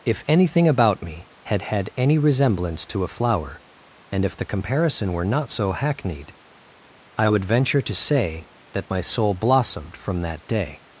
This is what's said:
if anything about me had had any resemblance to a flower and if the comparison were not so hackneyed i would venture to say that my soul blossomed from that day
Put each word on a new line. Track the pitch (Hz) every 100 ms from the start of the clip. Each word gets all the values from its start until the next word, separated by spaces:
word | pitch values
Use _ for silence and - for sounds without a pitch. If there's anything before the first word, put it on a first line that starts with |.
if | - 110 -
anything | 165 185 175 170
about | 127 113 95
me | 85 80 - -
had | - 104
had | - 104 98
any | - 127 156
resemblance | 147 131 135 90 87 78 -
to | 101
a | 90
flower | - 120 98 69 - - - - - -
and | 95
if | 95
the | - 107
comparison | 98 90 135 165 - 98
were | 87
not | 92 135 139
so | - 98
hackneyed | 90 147 143 92 76 71 - - - - - - - - -
i | 107
would | 104
venture | 95 117 131 143
to | -
say | 104 - 143 90 80 - - -
that | 101 -
my | 95
soul | - - 107
blossomed | 90 117 131 120 - 76
from | - - 90
that | 85 80 -
day | 113 76 71 - -